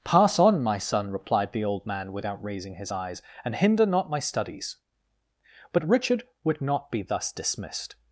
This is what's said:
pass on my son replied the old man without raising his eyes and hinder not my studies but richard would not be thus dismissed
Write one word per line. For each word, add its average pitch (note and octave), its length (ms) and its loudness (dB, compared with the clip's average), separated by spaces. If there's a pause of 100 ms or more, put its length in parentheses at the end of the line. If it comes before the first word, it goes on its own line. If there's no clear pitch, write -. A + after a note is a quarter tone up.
pass F#3+ 360 6
on F#3 220 6
my G#2+ 160 2
son G2+ 340 -2
replied G2+ 400 0
the G#2+ 120 -2
old G2+ 220 -2
man F#2+ 260 -6
without G2+ 320 -6
raising G2 320 -8
his G2 160 -8
eyes F#2 320 -6 (220)
and - 120 -4
hinder G#3+ 300 4
not F#3 240 0
my D3 100 -2
studies - 580 -6 (960)
but D#3 160 0
richard A#3+ 360 2 (200)
would D#3 180 0
not C#3 300 -2
be A2 120 -2
thus F#2+ 300 -4
dismissed - 640 -8 (160)